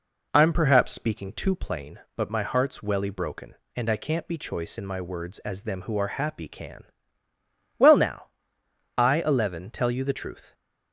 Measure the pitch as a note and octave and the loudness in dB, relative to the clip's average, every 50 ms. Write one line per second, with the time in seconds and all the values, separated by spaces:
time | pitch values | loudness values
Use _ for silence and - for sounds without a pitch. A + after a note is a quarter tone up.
0 | _ _ _ _ _ _ - D3 D#3 E3+ D#3+ - D#3+ C3 C#3 B2 - - - - | _ _ _ _ _ _ 4 4 4 6 4 2 4 6 6 6 4 2 -6 -4
1 | _ A#2 G#2+ - G2 F#2+ - - - F#3+ F#3+ - - - F2+ D2+ C#2+ D2 F2 - | _ -4 -2 -2 -8 -10 -8 -2 0 0 0 0 -2 -4 -4 -6 -6 -10 -14 -16
2 | - _ _ - A2 F2+ A2 A2 G2+ - - B2+ C3 C#3 - - - G#2 G2+ G2 | -20 _ _ -6 -4 -2 -2 -4 -4 0 0 0 0 0 -4 -8 -2 -2 0 0
3 | G2+ G2+ G2+ - F2 D#2 - - - A1+ - _ _ _ _ B2 A#2 A2+ A2 - | 0 -2 -4 -4 -4 -4 -4 -8 -14 -16 -18 _ _ _ _ -4 -2 -2 -2 -2
4 | - - D#3 E3+ - - E3+ D3+ - - - E2+ E2 - - - G2+ G2 F#2+ F#2+ | -2 -4 -4 -4 -2 -6 -8 -8 -6 -6 -4 -4 -4 -4 -6 -8 -6 -6 -6 -6
5 | F2+ F2 F2+ E2+ E2+ F2+ G2 - - A2 G2 F#2+ - G#2+ F#2+ F#2+ - - A2 G2+ | -4 -6 -6 -6 -6 -8 -8 -8 -8 -6 -8 -6 -6 -6 -6 -6 -6 -4 -2 -2
6 | G2+ G2+ - - C#3+ D#3 - - D#2+ - - - D#2+ D2 C2+ G1+ - _ _ _ | -2 -2 -2 -4 -4 -4 -4 -8 -12 -12 -10 -12 -12 -12 -12 -16 -20 _ _ _
7 | _ _ _ _ _ _ _ _ _ _ _ _ _ _ _ _ A#3 D4+ D4+ F#3+ | _ _ _ _ _ _ _ _ _ _ _ _ _ _ _ _ 8 8 8 8
8 | B2+ E2 A1 - - _ _ _ _ _ _ _ _ _ _ _ _ _ _ - | 6 0 -2 -10 -16 _ _ _ _ _ _ _ _ _ _ _ _ _ _ 2
9 | A#2+ B2+ C#3 D#3+ - D#3 C#3+ B2 A2 G2 F2+ E2 F2+ A2 - - B2+ A#2+ B2 B2+ | 4 4 4 2 2 2 2 4 2 0 -2 -4 -8 -10 -4 -2 -2 0 0 -2
10 | C3 C#3 C3+ - - D2 - - - - _ _ _ _ _ _ _ _ | -2 -2 -4 -4 -6 -10 -10 -12 -18 -20 _ _ _ _ _ _ _ _